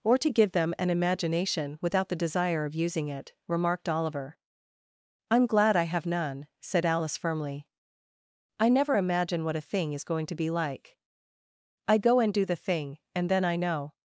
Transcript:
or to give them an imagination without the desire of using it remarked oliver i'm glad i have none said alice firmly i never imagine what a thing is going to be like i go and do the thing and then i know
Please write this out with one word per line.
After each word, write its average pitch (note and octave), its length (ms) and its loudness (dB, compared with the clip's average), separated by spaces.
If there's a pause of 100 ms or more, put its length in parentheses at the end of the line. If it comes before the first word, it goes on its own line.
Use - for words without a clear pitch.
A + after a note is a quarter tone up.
or A3+ 140 4
to C4 140 0
give G#3+ 220 4
them E3+ 260 0
an F3+ 100 0
imagination E3+ 920 -2
without F#3 280 0
the F3+ 60 -2
desire E3+ 500 -2
of D3+ 100 -6
using E3 320 -2
it C#3 280 -10 (120)
remarked F3 400 -2
oliver D#3 500 -4 (920)
i'm B3 160 4
glad G#3+ 300 4
i F3 80 4
have E3+ 220 -2
none D3+ 420 -4 (120)
said E3+ 260 -2
alice E3 320 0
firmly D3+ 520 -4 (880)
i A3+ 100 4
never C4+ 280 2
imagine F3+ 480 0
what D#3+ 140 -2
a D3+ 120 -8
thing D#3+ 240 -2
is C#3+ 100 -6
going D#3+ 240 -4
to F3 80 -8
be D#3+ 140 -2
like E3 480 -6 (920)
i G#3+ 100 6
go A#3 220 4
and G#3+ 140 2
do G3 120 2
the F3 100 0
thing D3 440 -4 (140)
and F3+ 160 -2
then F#3+ 140 2
i E3+ 140 0
know D#3+ 360 -2 (160)